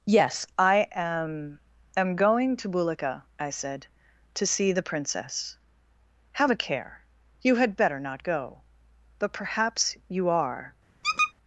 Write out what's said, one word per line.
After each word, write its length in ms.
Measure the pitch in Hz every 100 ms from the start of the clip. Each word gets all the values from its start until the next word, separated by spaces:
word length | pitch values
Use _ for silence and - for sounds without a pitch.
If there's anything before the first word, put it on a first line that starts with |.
| -
"Yes, 400 | 208 131 - - -
I 300 | 190 202 208
am 640 | 190 170 165 160 156 147 147 _ _ _
am 200 | - 185
going 420 | 180 202 233 262 247
to 120 | 202
Bulika," 520 | 180 170 160 139 135 - -
I 140 | 147
said," 340 | - 139 139 - _ _ _ _
to 140 | - 196
see 240 | - 196
the 100 | 185
princess." 800 | - 156 139 - - - - - _ _ _ _ _ _ _
"Have 200 | - 285
a 60 |
care; 460 | 233 - 135 - - _ _ _ _
you 160 | 254 240
had 180 | 247
better 240 | 190 190 139
not 240 | 139 131
go! 400 | 180 160 127 - _ _ _ _ _ _
But 160 | 202
perhaps 640 | - 196 - 226 - - - _
you 220 | 185 175
are 460 | 170 139 151 135 _ _ _ 1077 1077 1077 _